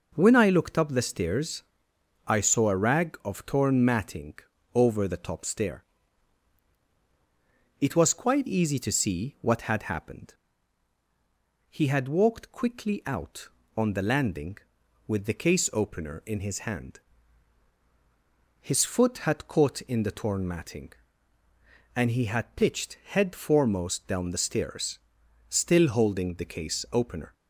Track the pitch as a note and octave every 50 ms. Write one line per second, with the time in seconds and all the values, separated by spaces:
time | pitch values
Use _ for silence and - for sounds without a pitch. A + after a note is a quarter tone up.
0 | _ _ _ - E3+ A3 B3+ B3 A3 G3 F#3 E3 - - - E3 D#3+ D3 C3 B2
1 | A2+ - - - F#2 D#2+ F#2 B2+ D#3 - - - _ _ _ _ _ _ _ _
2 | _ _ _ _ _ - A2 G#2+ G2+ - - A#2+ A2 G#2+ F#2+ F#2+ G2+ A2+ C3+ D#3+
3 | F3+ D#3+ - - - G#2 G2 - - - - C#3 C#3 C3+ C3+ B2+ B2 B2 B2 A2+
4 | G2+ - - E2 C#2+ D2+ - - - _ _ _ _ _ _ A#2+ B2 A#2+ G#2+ G#2+
5 | G2+ F#2 F2+ E2+ - - E2+ - - - - - G#2+ F2+ C2 B1 _ _ _ _
6 | _ _ _ _ _ _ _ _ _ _ _ _ _ _ _ _ _ _ _ _
7 | _ _ _ _ _ _ _ _ _ _ _ _ _ _ _ _ C#3+ C#3 - E3+
8 | E3 D#3+ - - - B3 C4+ C#4+ B3+ - F#3+ F#3 F3 D3 C#3+ B2 - A2 - -
9 | - A2 F#2 E2+ G#2+ C#3 _ _ - A#2+ A2+ - - - A2 A2 - - E2+ D#2+
10 | _ - - - - - _ _ _ _ _ _ _ _ _ _ _ _ _ _
11 | _ _ _ _ _ _ _ _ _ _ _ _ _ _ _ - D#3 C3 C#3+ C#3
12 | B2+ C3 D3 F3 G#3 A3+ A3+ - - _ - - - A#3+ A#3+ - - G#3 G3+ -
13 | _ - C3+ F2+ C#2+ - _ - - - _ _ _ _ _ - A2 G#2+ G2 G2
14 | F#2+ G#2 B2+ C#3+ C3+ G#2+ D#2+ C#2+ D2 F2 G#2+ - _ _ _ _ _ _ _ _
15 | _ - A2 G#2 G2 A2 G#2+ - - E3 F#3 F3 - - - A2 G2+ - - F#2
16 | D#2+ D2 D2 - _ G#2+ A2 G2+ F#2+ G#2 G2 - - A#2 G#2 D2+ B1+ - - -
17 | _ _ _ _ _ _ _ _ _ _ _ _ _ _ _ _ _ _ _ _
18 | _ _ _ _ _ _ _ _ _ _ _ _ _ - C#3 - - - - -
19 | B3 B3 B3 - - D#3+ D3+ - - - - D#3+ D3 C3+ - - - - B2+ A2+
20 | G#2 G2+ - - - A2 G2 F#2+ F#2+ F2+ F2 E2 D2+ - - D#2 C2+ - - _
21 | _ _ _ _ _ _ _ _ _ _ _ _ _ _ - - _ _ _ B2
22 | B2 A#2+ A#2 B2+ A#2+ G2 G#2 A#2 - _ _ - A3 E3 - - - - - _
23 | _ - - F#3+ G3+ F3+ - - - - D3+ D3+ C#3 A#2 G2 F#2 F2 F2+ - -
24 | _ - G2+ F#2 F2+ F2+ F2 E2+ - - - A2+ E2+ - - - - - - _
25 | _ _ _ _ _ _ _ _ _ _ - - - - F3 E3+ E3+ C#3+ G#2 A#2+
26 | A2+ G#2 G2 F#2+ F#2 F2+ F2 - - - - F2+ D#2+ D#2 - - - - - A#2+
27 | A#2+ - - D#2 - - _ _ _